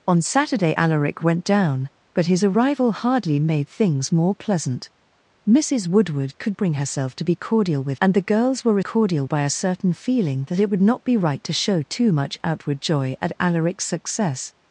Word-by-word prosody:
On 180 -2 +4
Saturday 250 - +1
Alaric 155 -2 +1
went 170 +2 +1
down, 150 -10 +1 0.2
but 175 -2 +1
his 185 0 +3
arrival 240 +4 +2
hardly 235 - 0
made 150 -1 0
things 160 - -1
more 170 +4 +3
pleasant. 160 -11 -4 0.6
Missus 250 - +3
Woodward 150 -9 +1
could 215 -4 -4
bring 180 -8 -1
herself 135 -2 -4
to 170 - -6
be 175 - +2
cordial 180 -10 0
with 135 -2 -5
and 190 0 +4
the 200 +1 +1
girls 250 +3 +1
were 215 -4 +3
cordial 185 -8 0
by 150 +1 -1
a 145 -1 0
certain 185 -1 -1
feeling 160 - -2
that 180 +6 -3
it 210 0 +2
would 200 -2 +1
not 230 +5 +3
be 245 -2 +2
right 155 -8 -1
to 170 - -4
show 175 -2 +1
too 235 -4 +1
much 140 -3 -2
outward 145 -3 -4
joy 135 -5 -1
at 175 - -2
Alaric's 170 0 0
success. 175 - -4
175 Hz, 190 wpm, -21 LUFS, 150-215 Hz, 0.6 s, On